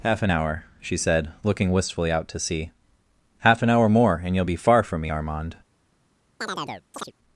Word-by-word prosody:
"Half 110 -1 0
an 100 - +2
hour," 80 -1 -1 0.2
she - - -5
said, 80 -1 0
looking 100 -3 0
wistfully 90 -3 -1
out 80 -1 -2
to - - -9
sea, 80 +1 -4 0.7
"half 115 +1 +5
an 120 - +2
hour 115 -2 +5
more 110 -6 +4
and 90 0 -3
you'll 95 -1 +1
be 90 -1 -3
far 115 +6 +5
from 90 -6 -6
me, 80 - -5
Armand! 75 +1 -6
90 Hz, 170 wpm, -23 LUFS, 80-110 Hz, 0.7 s, half